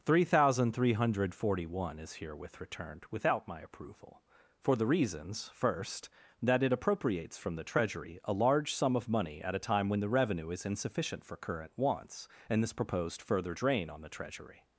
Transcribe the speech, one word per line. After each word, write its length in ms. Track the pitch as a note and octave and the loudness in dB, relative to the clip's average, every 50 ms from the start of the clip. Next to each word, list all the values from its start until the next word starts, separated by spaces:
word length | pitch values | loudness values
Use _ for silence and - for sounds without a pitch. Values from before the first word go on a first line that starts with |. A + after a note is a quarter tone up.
| _ | _
Three 200 | - D#3 F3 F3+ | 4 4 4 6
thousand 500 | - - D#3 D3 C#3 B2+ B2 B2 A#2 A2 | 6 6 6 6 6 6 4 2 2 2
three 200 | B2+ B2 B2 A2+ | 4 4 4 4
hundred 420 | G#2 A#2+ A#2 G#2+ G2 G2 F#2 - | 4 2 2 2 2 0 0 0
forty 400 | - - G#2+ G2 F2+ E2+ E2 F2 | 0 0 0 2 0 -2 -4 -4
one 240 | F#2+ F#2 D#2+ D2+ D#2 | -2 -2 -4 -4 -8
is 140 | D#2+ - - | -12 -12 -10
herewith 460 | - G2+ F#2+ D2+ D2 - - - - | -10 -10 -10 -8 -10 -12 -14 -10 -12
returned 460 | F2+ - - - E2+ D#2+ D#2 F2+ - - | -12 -12 -8 -10 -8 -10 -10 -14 -12 -8
without 360 | - A2 - D#3 C3+ A2 - | -8 0 2 2 0 0 -2
my 140 | - E2+ D#2+ | -8 -10 -10
approval, 640 | - - - - - - - - - - - - _ _ _ - - _ _ | -12 -16 -14 -14 -14 -14 -14 -18 -20 -20 -20 -20 _ _ _ -20 -20 _ _
for 180 | _ - C#3 C3 | _ 0 2 2
the 120 | A2+ A2+ | 4 4
reasons, 640 | A2 D#3 F#3+ C3+ G2+ D#2+ D2 D2+ F2 G#2 - - - | 2 4 4 2 0 -2 -8 -8 -8 -10 -10 -10 -12
first, 600 | - - - A#2 F2+ E2 - - - - - - _ - - - _ _ | -6 0 0 2 2 0 -6 -8 -8 -12 -12 -16 _ -20 -20 -20 _ _
that 220 | - A#2 B2+ B2+ C3+ | 2 2 4 4 4
it 100 | C3 B2 | 2 2
appropriates 640 | B2 - G#3 G#3 F#3+ - B2+ G2 E2+ E2 - - | 2 2 2 2 2 2 0 0 0 -4 -8 -14
from 180 | - - F#2+ E2+ | -8 -6 -6 -4
the 80 | E2 - | -4 -8
Treasury 560 | - - D3+ A#2 G#2 - E2 D2 E2 E2+ F2+ - | 0 2 2 2 2 -2 -8 -10 -10 -14 -8 -4
a 100 | - G2 | -2 2
large 400 | G2 A2+ B2+ C#3+ D3+ D3+ - - | 4 6 6 6 4 2 -2 -2
sum 220 | - D3 C3+ B2+ | 0 2 2 2
of 120 | A#2+ G#2+ | 0 0
money 360 | - A2 A2 F#2+ D#2 D2+ F2+ - | 0 0 0 0 -2 -6 -6 -6
at 100 | F#2 F#2 | -4 -4
a 60 | F#2+ | -4
time 300 | - - G#2+ G#2 G2 G2+ | 0 0 0 2 2 2
when 100 | G#2 G#2 | 2 2
the 100 | G#2 G2+ | 2 2
revenue 400 | A#2 C3 C3 G#2+ G2 E2 D#2+ D#2+ | 4 2 2 2 0 -2 -2 -4
is 160 | F2 - - | -6 -4 -4
insufficient 580 | G2+ G2+ - - A2 - - D#3+ - - - - | -4 -4 -2 -4 -4 -4 -4 -4 -4 -6 -8 -10
for 140 | - - | -14 -14
current 360 | - - - F2 D#2+ D#2+ D#2+ _ | -10 -6 -6 -6 -6 -8 -10 _
wants 500 | - B2+ C#3 G#2 D2 - - - - - - - - - - | -2 0 0 0 -2 -6 -14 -16 -16 -16 -18 -20 -20 -6 -2
and 140 | A2+ G#2+ A2+ | 0 0 0
this 100 | A2+ - | 0 -2
proposed 480 | - A#2 - - F2+ E2+ E2+ - - | -4 -4 -2 0 -2 -2 -2 -6 -10
further 320 | - - A2 F#2+ E2+ F2+ | -2 0 0 0 0 -4
drain 380 | E2+ - B2 C3+ C#3 G#2+ E2+ D#2+ | -6 -2 0 0 0 0 -2 -4
on 100 | D2+ D#2+ | -8 -12
the 80 | D#2+ | -14
Treasury. 560 | - - - - - - - - - - - _ _ _ | -14 -10 -10 -10 -10 -10 -14 -14 -16 -18 -20 _ _ _